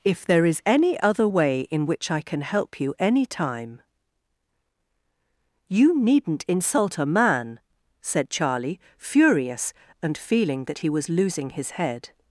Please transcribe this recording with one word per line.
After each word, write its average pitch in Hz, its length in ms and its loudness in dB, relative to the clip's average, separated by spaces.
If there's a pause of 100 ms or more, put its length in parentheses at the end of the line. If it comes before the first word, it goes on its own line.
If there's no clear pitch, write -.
"If 196 220 0
there 170 200 4
is 165 200 2
any 311 360 2
other 214 260 2
way 151 360 2 (100)
in 151 140 0
which - 240 -4
I 156 120 -2
can 147 200 -6
help - 380 -4
you 139 200 -2
any 240 260 2
time" 120 560 -8 (1900)
"You 277 320 4
needn't 226 480 0
insult 185 500 0
a 147 80 -2
man," 143 540 0 (420)
said - 280 -4
Charlie, 131 500 -2 (180)
furious, 156 760 2 (280)
and 156 160 -2
feeling 151 480 0
that - 140 -8
he 160 120 -2
was 151 200 -2
losing 170 420 -2
his - 200 -8
head. 123 400 -6 (200)